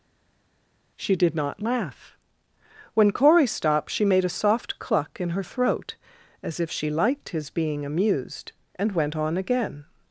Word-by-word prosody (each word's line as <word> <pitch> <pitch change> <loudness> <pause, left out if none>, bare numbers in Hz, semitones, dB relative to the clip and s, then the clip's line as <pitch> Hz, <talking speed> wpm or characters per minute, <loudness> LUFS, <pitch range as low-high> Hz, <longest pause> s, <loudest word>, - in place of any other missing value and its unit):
She 195 - 0
did 175 -2 +2
not 155 +6 -3
laugh; 240 +3 -4 0.7
when 210 -2 +5
Corey 295 +6 +6
stopped 150 -9 0
she 210 - +1
made 185 -2 +4
a 175 -1 -3
soft 215 +3 +1
cluck 155 +4 -2
in 175 - -2
her 190 +3 -2
throat, 250 +6 -2 0.5
as 165 - -6
if 165 -2 -1
she 150 - -2
liked 225 - 0
his 155 -5 -4
being 150 -3 -2
amused, 155 -2 -1 0.2
and 205 +3 -1
went 155 -3 -1
on 155 +3 -1
again. 190 - -2
180 Hz, 155 wpm, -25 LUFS, 155-215 Hz, 0.7 s, Corey